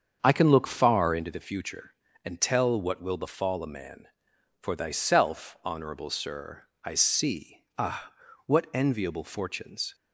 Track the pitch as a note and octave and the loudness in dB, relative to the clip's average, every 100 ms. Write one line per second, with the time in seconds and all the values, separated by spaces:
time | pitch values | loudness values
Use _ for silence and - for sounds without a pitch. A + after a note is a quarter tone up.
0 | _ _ C3 C#3 D#3+ C3+ - - A#2+ A2 | _ _ 2 6 8 6 6 2 4 6
1 | E2+ E2 E2 F2 - G2 - - - _ | 2 0 -4 -10 -8 -8 -8 -12 -20 _
2 | _ _ F2+ F2 - B2+ B2+ A#2 F2 F#2 | _ _ -12 -4 0 2 2 0 -2 -4
3 | F2+ F#2 E2+ - F#2+ F#2 D#2+ C#2+ C#2 C#2 | -4 -4 -6 -4 -2 -2 -6 -10 -12 -16
4 | - _ _ _ _ _ - E2+ D#2+ - | -20 _ _ _ _ _ -6 -4 -2 -2
5 | - E3+ E2 D#2+ - - - E2 D#2 C#2+ | 4 4 4 -2 -12 -10 -8 -6 -8 -10
6 | D2+ - D#2 D2 D2 D#2 _ _ E2+ D#2 | -8 -6 -6 -8 -12 -16 _ _ -6 0
7 | - - D3+ E2 - - _ - G2 - | 2 2 0 -4 -10 -20 _ -4 -4 -4
8 | - _ - - - D3+ - B2+ C#3 A2 | -12 _ -20 -20 0 0 2 0 0 2
9 | F2+ D#2+ D2 - F#2 - - - - - | -2 -4 -8 -6 -6 -6 -12 -10 -10 -10
10 | _ | _